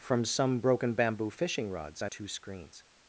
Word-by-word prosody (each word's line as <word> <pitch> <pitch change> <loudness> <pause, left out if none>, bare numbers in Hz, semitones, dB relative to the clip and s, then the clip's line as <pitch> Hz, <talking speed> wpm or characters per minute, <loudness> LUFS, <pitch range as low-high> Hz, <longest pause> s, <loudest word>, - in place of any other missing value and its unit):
From 120 -3 +1
some 130 +2 +3
broken 125 -1 +3
bamboo 110 -2 +2
fishing 170 - -2
rods 75 -2 -8
I 105 - -2
two 100 0 -7
screens. 95 -2 -10
115 Hz, 175 wpm, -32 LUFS, 100-125 Hz, -, some